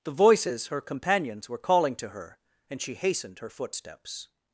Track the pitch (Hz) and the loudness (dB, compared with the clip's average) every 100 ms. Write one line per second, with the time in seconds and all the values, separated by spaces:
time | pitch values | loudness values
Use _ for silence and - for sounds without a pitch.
0 | - 143 208 220 139 117 - 143 - 139 | -8 6 8 8 2 -6 -6 -8 -6 -6
1 | 175 196 139 104 - 117 - 180 151 120 | 0 0 0 -10 -10 -8 4 4 4 -2
2 | 110 101 85 - _ _ _ 135 - 123 | -10 -12 -14 -20 _ _ _ -10 -8 -2
3 | 190 175 101 92 110 - 123 - - 78 | -2 -2 -6 -12 -14 -10 -8 -8 -14 -18
4 | - - - _ _ | -14 -14 -16 _ _